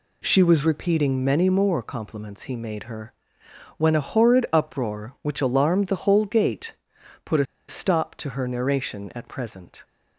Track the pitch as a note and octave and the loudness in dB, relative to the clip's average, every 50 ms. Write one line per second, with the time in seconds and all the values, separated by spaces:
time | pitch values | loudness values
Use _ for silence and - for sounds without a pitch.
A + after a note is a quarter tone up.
0 | _ _ _ _ - - - F#3+ F#3 E3+ E3+ D3 C#3 D#3+ D#3 - - F3+ E3+ D3+ | _ _ _ _ -6 0 2 4 6 6 4 4 4 0 0 0 -2 -2 0 2
1 | D3 C3+ C3+ C3 B2+ C3+ C#3 D#3+ F3+ F#3+ F#3 F#3+ G3+ G3+ F3+ B2+ - - - A#2+ | 2 2 2 0 0 0 2 2 2 2 2 2 2 0 0 -2 -4 -6 -8 -8
2 | G#2+ - - G#2 G#2+ G#2 G2+ - - - B2+ A#2 A#2 A2+ G#2+ G#2 - A#2 A#2 A2 | -8 -6 -10 -10 -10 -10 -12 -12 -8 -8 -6 -6 -6 -6 -6 -8 -8 -10 -10 -10
3 | G#2+ A2 _ _ _ _ _ _ _ - - - - - _ _ D#3 D#3+ D#3 D#3 | -10 -14 _ _ _ _ _ _ _ -20 -20 -20 -20 -20 _ _ 2 2 2 2
4 | C#3+ - - A3 A3+ A#3+ A#3+ B3+ A#3+ - - D#3+ D3+ - - C#3 B2 G#2+ G#2 G#2+ | 0 0 2 4 6 6 6 4 4 4 2 0 0 0 -4 -4 -4 -4 -4 -6
5 | G#2+ C3 - _ _ D3 C#3+ - D3 B2+ B2 C3+ C#3+ D#3 F3 G3 G3+ - G3+ - | -8 -12 -14 _ _ -6 -2 0 -2 2 2 2 2 2 2 0 0 -2 -2 -2
6 | - G3+ G3 G#3 G#3+ G3 - A3 F#3+ C3+ G#2+ - - - - _ _ _ _ _ | 2 2 2 2 2 2 0 2 2 2 -2 -4 -10 -14 -14 _ _ _ _ _
7 | - - - _ _ - E3 C#3 C3+ - _ _ _ - - - - - F3 D#3+ | -20 -20 -20 _ _ -2 0 0 0 -2 _ _ _ -12 -12 -4 -2 0 0 0
8 | - - - - - C#3+ A2 C3 B2+ B2 B2+ B2 B2+ C3+ C#3 C3+ - - - G2+ | 0 -4 -10 -10 -10 -8 -6 -4 -4 -4 -2 -2 0 0 0 0 -2 -6 -8 -8
9 | G2+ G2 - B2 A2+ - - - B2 G#2+ - F#2+ F2+ - - - - _ _ _ | -10 -10 -10 -12 -12 -10 -8 -8 -8 -8 -10 -16 -18 -16 -20 -20 -20 _ _ _
10 | _ _ _ | _ _ _